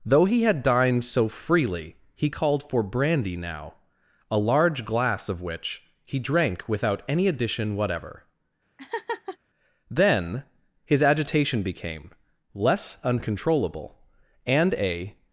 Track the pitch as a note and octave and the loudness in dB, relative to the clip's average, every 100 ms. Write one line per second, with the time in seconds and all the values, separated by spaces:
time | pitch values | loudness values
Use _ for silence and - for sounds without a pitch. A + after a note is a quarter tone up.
0 | A2 C#3 F#3+ A#3 A3+ D#3+ C3 B2 B2+ B2 | 4 4 6 4 2 2 2 4 4 2
1 | A#2 C3 A2+ - - E3+ A#2+ F2 D#2+ - | 2 2 0 -2 0 2 2 -4 -8 -16
2 | _ _ D3+ - D#3 C#3+ - B2 G2+ B2 | _ _ -4 0 0 0 0 -2 0 0
3 | D3 E3 G2 F2 E2+ D#2 D2+ - _ _ | 0 0 0 -6 -8 -8 -12 -18 _ _
4 | _ _ _ A2 G#2+ C#3 E3+ C#3 G#2+ A2+ | _ _ _ 0 2 4 2 0 -2 -2
5 | B2 G2 - F2 F2 E2 - - _ _ | 0 -2 -4 -6 -6 -8 -8 -10 _ _
6 | - C3+ B2 D#3+ C#3+ F2+ - G#2 A2+ G2+ | -6 -6 0 0 0 -2 -4 -2 0 -2
7 | - D#3 F#3+ C3+ A#2 - G#2+ G2+ G#2 E2+ | -2 0 0 0 -4 -2 -4 -2 -2 -4
8 | D#2+ - _ _ _ _ _ _ C4+ A4+ | -8 -18 _ _ _ _ _ _ -10 -8
9 | - A#4 - E4 _ _ _ _ _ C3 | -6 -8 -8 -16 _ _ _ _ _ 2
10 | G3 A#2 E2+ A2+ - _ _ _ _ C#3+ | 2 2 -2 -8 -10 _ _ _ _ 4
11 | C#3+ D3+ D3 D3+ C#3+ A#2+ F#2 E2+ E2+ D#2+ | 6 4 2 0 0 -2 -4 -6 -10 -10
12 | D2+ _ _ _ _ G2+ A2 G3 - - | -14 _ _ _ _ 0 0 0 -4 -6
13 | B2+ B2 A2+ G#2 E3 D#3 F2+ D#2 - _ | -2 -2 -2 -4 0 0 -2 -6 -14 _
14 | _ _ _ _ - C#3 F3+ - F#2+ F2 | _ _ _ _ 0 2 2 0 -2 -2
15 | G2 - _ | -6 -12 _